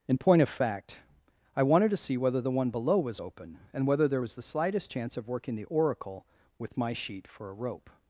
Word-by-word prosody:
In 130 - +3
point 170 +4 +7
of 140 - +4
fact, 110 -7 -3 0.6
I 135 - +3
wanted 165 +10 +6
to 200 - +1
see 135 -7 -2
whether 130 0 +1
the 130 - -1
one 130 -1 +1
below 120 - +2
was 120 - -2
open, 80 +3 -13
and 135 0 -1
whether 145 +2 +4
there 135 -2 0
was 120 -3 -4
the 125 - -12
slightest 170 - -2
chance 120 -1 -6
of 125 -2 -8
working 125 -1 -5
the 105 - -8
oracle 140 - -2 0.3
with - - -10
my 120 -2 -1
sheet 110 -5 -7
for 105 -3 -14
a - - -12
rope. 120 +4 -8
130 Hz, 230 wpm, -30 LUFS, 115-140 Hz, 0.6 s, point